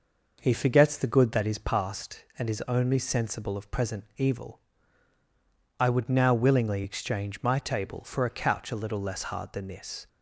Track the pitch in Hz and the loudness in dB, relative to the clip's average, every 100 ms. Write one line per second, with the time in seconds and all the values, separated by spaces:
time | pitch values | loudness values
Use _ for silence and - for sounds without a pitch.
0 | _ _ _ _ 135 117 135 139 147 - | _ _ _ _ -2 0 4 6 6 4
1 | 117 135 120 110 107 107 - 110 95 101 | 2 4 4 2 0 -4 -2 -2 -2 -8
2 | - - _ - 113 107 - 123 123 131 | -12 -16 _ -6 -4 -4 0 0 2 0
3 | - 120 113 - 104 98 - - 117 107 | 0 -2 -2 -4 -4 -6 -4 -2 -2 -4
4 | - - 135 120 - - _ _ _ _ | -12 -2 0 0 -8 -16 _ _ _ _
5 | _ _ _ _ _ _ _ _ 127 123 | _ _ _ _ _ _ _ _ 2 2
6 | 117 131 127 117 127 135 110 101 98 - | 2 4 4 6 4 4 2 -2 -4 -8
7 | - 104 101 - 123 135 - 117 98 85 | -4 -4 -4 -4 -2 -2 -2 -4 -4 -8
8 | - - 123 - 135 101 - 110 104 104 | -8 -2 -2 -2 -2 -2 -4 -6 -4 -4
9 | 98 92 - 92 92 104 95 92 - - | -4 -6 -8 -8 -6 -8 -8 -12 -12 -14
10 | - _ | -16 _